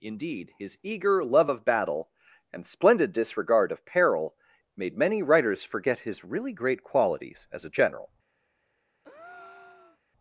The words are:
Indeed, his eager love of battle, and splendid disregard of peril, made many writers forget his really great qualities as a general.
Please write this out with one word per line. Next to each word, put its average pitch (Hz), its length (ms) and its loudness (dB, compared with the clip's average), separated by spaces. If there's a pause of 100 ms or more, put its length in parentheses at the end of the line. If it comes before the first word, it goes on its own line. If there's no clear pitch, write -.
Indeed, 110 560 -10
his 101 240 -12
eager 196 420 0
love 143 280 4
of 120 160 -6
battle, 87 440 0 (440)
and 87 120 -14
splendid 170 460 4
disregard 104 600 2
of - 120 -12
peril, 98 500 0 (420)
made 90 200 -6
many 196 240 0
writers 135 440 2
forget 117 340 -2
his - 240 -8
really 214 300 -8
great 131 300 -4
qualities 90 680 -2
as - 140 -12
a 80 40 -12
general. - 440 -2 (2000)